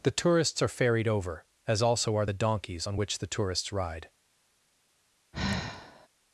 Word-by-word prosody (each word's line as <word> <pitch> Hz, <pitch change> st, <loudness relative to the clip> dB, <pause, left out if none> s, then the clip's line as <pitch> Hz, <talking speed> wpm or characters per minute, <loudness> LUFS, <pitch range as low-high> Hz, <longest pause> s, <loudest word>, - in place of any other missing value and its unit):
The -, -, +3 dB
tourists 170 Hz, -3 st, +3 dB
are -, -, +4 dB
ferried 115 Hz, -3 st, +2 dB
over, 105 Hz, -5 st, -2 dB, 0.2 s
as 115 Hz, -1 st, +2 dB
also 115 Hz, -2 st, +3 dB
are 105 Hz, 0 st, +2 dB
the 105 Hz, 0 st, -1 dB
donkeys 95 Hz, -4 st, -2 dB
on 100 Hz, 0 st, -4 dB
which 105 Hz, -1 st, -1 dB
the 105 Hz, -, -6 dB
tourists 95 Hz, -2 st, -1 dB
ride. 85 Hz, -5 st, -5 dB
105 Hz, 140 wpm, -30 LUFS, 95-115 Hz, 0.2 s, are